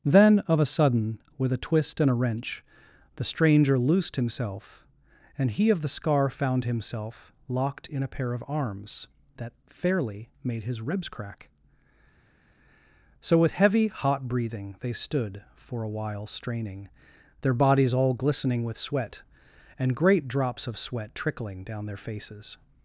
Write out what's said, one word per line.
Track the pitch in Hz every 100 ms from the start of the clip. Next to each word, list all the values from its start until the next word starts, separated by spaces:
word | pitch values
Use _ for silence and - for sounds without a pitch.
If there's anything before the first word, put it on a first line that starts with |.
Then, | 147 180 214 208 -
of | 160
a |
sudden, | 143 - 147 120 110 110 _ -
with | 131
a | 127
twist | - 160 147 -
and | 143
a |
wrench, | 120 123 110 - - _ _ - _ _ -
the |
stranger | - - 160 151 139 131
loosed | 123 185 -
himself, | - 120 - 110 98 - - _ _ _ _ _ -
and | 131
he | 107 220
of | 185
the | 147
scar | - 160 143 139
found | - 135 131
himself | 120 117 - 113 107 - - _ -
locked | 127 135 - -
in | 147
a | 135
pair | - 127
of | 120 -
arms | 151 127 98 101 - - _ _ -
that | 120 _ _
fairly | - 180 185 117 101 113 _
made | 127 113
his | 107 117
ribs | 113 190 -
crack. | - 101 - - _ _ _ _ _ _ _ _ _ _ _ _ _ _ _ _ _
So, | - 165
with | 165
heavy, | - 202 220 220
hot | - 139 135 127
breathing, | 123 113 110 98 95
they | 123
stood | 117 - 147 107 98 -
for | _ - 120
a | 110
while | 107 107 104 107
straining, | - - 117 107 95 98 _ _ _ _ _
their | 135
bodies | 123 135 139 131
all | 127 131
glistening | 120 135 - 131 120
with | 117 110
sweat, | - 139 107 - - - _ - - -
and | 127
great | 127 175 196 135
drops | 131 127 120 -
of | 107
sweat | - 120 107
trickling | - 156 - 110 92
down | 95 107 104
their | 101
faces. | - 107 - 104 - - _ _